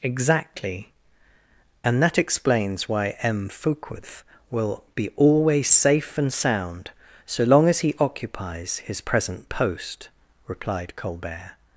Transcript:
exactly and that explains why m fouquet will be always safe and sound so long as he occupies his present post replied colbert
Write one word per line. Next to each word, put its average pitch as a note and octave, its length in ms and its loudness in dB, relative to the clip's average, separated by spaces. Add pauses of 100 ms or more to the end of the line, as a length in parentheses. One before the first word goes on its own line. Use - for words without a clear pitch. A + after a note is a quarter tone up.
exactly B2+ 880 -2 (880)
and A#2+ 180 2
that E3 160 2
explains G#2+ 720 0
why G#2 320 -2
m G#2 280 -2
fouquet - 760 -6 (260)
will A2+ 340 -2 (120)
be G#2 200 -2
always D3+ 540 4
safe - 480 4
and C#3 160 0
sound F#2 580 -2 (360)
so - 180 -2
long C#3+ 240 8
as E3+ 120 2
he D3+ 200 0
occupies F#2 760 -4
his - 240 -8
present - 480 -2
post - 600 -4 (380)
replied F2+ 480 -8
colbert F2 580 -10 (240)